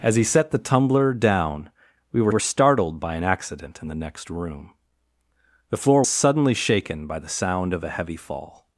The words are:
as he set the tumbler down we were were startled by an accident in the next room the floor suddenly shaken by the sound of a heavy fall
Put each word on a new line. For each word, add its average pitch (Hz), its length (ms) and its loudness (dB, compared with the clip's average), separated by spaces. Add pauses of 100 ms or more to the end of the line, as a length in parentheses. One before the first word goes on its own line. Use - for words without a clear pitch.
as 113 140 2
he 113 80 6
set 156 260 2
the - 80 0
tumbler 135 560 2
down 90 560 0 (420)
we 117 100 2
were 107 120 4
were 107 120 2
startled 107 600 2
by 82 160 -4
an 82 80 -4
accident 76 580 -4
in 80 80 -10
the 78 60 -8
next 78 340 -10
room 82 440 -10 (960)
the - 80 -4
floor 139 300 4
suddenly 143 480 2
shaken 82 520 -2
by 80 120 -8
the 76 100 -14
sound 92 440 -2
of 85 100 -4
a 82 60 -8
heavy 82 260 -6
fall - 520 -12 (100)